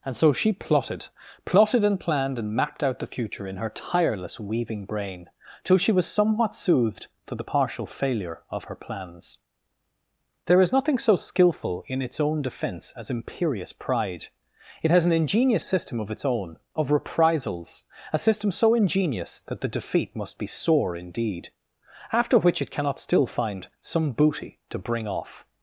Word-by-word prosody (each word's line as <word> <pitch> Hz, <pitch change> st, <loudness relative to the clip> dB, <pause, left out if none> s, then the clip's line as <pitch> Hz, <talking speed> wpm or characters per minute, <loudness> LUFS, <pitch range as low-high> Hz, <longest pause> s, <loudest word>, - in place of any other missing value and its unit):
And 135 Hz, -2 st, -5 dB
so 155 Hz, +2 st, +6 dB
she 215 Hz, -, +2 dB
plotted 200 Hz, -, -1 dB, 0.4 s
plotted 215 Hz, +4 st, +5 dB
and 205 Hz, -2 st, +3 dB
planned, 135 Hz, -7 st, -1 dB
and 105 Hz, -1 st, -4 dB
mapped 150 Hz, +4 st, -1 dB
out 135 Hz, -2 st, 0 dB
the -, -, -5 dB
future 105 Hz, -4 st, -6 dB
in 95 Hz, 0 st, -8 dB
her 110 Hz, +3 st, -3 dB
tireless 110 Hz, -, -1 dB
weaving 110 Hz, -1 st, -4 dB
brain, 95 Hz, -5 st, -6 dB, 0.3 s
till 185 Hz, -, +6 dB
she 195 Hz, +4 st, +3 dB
was 180 Hz, -4 st, +3 dB
somewhat 215 Hz, +1 st, +2 dB
soothed 120 Hz, -, +1 dB, 0.2 s
for -, -, -7 dB
the -, -, -6 dB
partial -, -, -1 dB
failure 105 Hz, -12 st, -3 dB
of -, -, -6 dB
her -, -, -10 dB
plans. 85 Hz, -3 st, -6 dB, 1.1 s
There 180 Hz, +2 st, +7 dB
is 185 Hz, -, +4 dB
nothing 270 Hz, 0 st, +3 dB
so 215 Hz, -5 st, +5 dB
skilful 175 Hz, -, +2 dB
in 130 Hz, 0 st, -3 dB
its 125 Hz, +4 st, -4 dB
own 150 Hz, 0 st, +1 dB
defence 130 Hz, -, -5 dB
as -, -, -6 dB
imperious 120 Hz, -, -3 dB
pride. 90 Hz, -3 st, -3 dB, 0.6 s
It 160 Hz, -, +2 dB
has 175 Hz, -1 st, +6 dB
an 175 Hz, -, +3 dB
ingenious 215 Hz, -, +3 dB
system 175 Hz, -10 st, +1 dB
of 110 Hz, 0 st, -5 dB
its 110 Hz, -, -4 dB
own, 100 Hz, -11 st, -2 dB, 0.2 s
of 150 Hz, -2 st, 0 dB
reprisals, 150 Hz, -, +1 dB, 0.3 s
a 155 Hz, -, +2 dB
system 210 Hz, -3 st, +3 dB
so 225 Hz, +5 st, +5 dB
ingenious 185 Hz, -, +1 dB
that -, -, -6 dB
the -, -, -2 dB
defeat -, -, -2 dB
must -, -, -6 dB
be -, -, -4 dB
sore 150 Hz, -, +3 dB
indeed, 90 Hz, +2 st, -5 dB, 0.6 s
after 240 Hz, +1 st, +5 dB
which 175 Hz, -3 st, +3 dB
it -, -, -7 dB
cannot 145 Hz, -2 st, -2 dB
still 145 Hz, -7 st, +3 dB
find 105 Hz, -7 st, -4 dB
some 160 Hz, -5 st, -1 dB
booty 150 Hz, +4 st, 0 dB
to -, -, -5 dB
bring 115 Hz, +2 st, -3 dB
off! -, -, -7 dB
140 Hz, 170 wpm, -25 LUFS, 110-180 Hz, 1.1 s, There